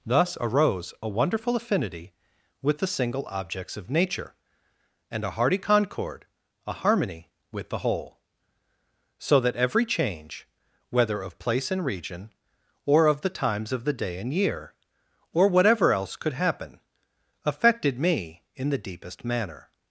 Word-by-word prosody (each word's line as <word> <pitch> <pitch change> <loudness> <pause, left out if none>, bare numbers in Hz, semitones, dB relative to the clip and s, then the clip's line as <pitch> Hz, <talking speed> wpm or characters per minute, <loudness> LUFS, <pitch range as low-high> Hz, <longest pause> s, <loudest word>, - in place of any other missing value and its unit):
Thus 145 +10 +3
arose 120 - +2
a 110 - -4
wonderful 220 - 0
affinity 175 - -2 0.5
with 150 +2 +1
the 190 - 0
single 135 -6 -1
objects 95 -1 -6
of 100 -3 -11
nature, 180 +6 0 0.7
and - - -5
a - - -2
hearty 190 - +2
concord, 210 0 +1 0.4
a - - -4
harmony 80 +1 0 0.2
with - - -7
the - - -3
whole; - - -3 1.0
so 145 - +5
that 125 -1 0
every 125 - +3
change, 85 - -3 0.4
whether 115 -4 +2
of 95 -2 -10
place 125 +2 -1
and 185 -2 -1
region, 95 - -6 0.6
or 155 +3 +7
of 150 -1 +3
the 190 - 0
times 110 - -2
of 125 -1 -3
the 150 - +2
day 90 -8 -5
and 125 +8 -4
year, 195 +4 -1 0.6
or 180 +4 +6
whatever 200 +2 +6
else 95 -1 -3
could 155 - -3
happen, 180 +7 -2 0.7
affected 230 - +3
me 105 - -1
in 140 0 -2
the 140 -2 -1
deepest 90 -1 -11
manner. 120 -9 -4
130 Hz, 150 wpm, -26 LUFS, -, 1.0 s, or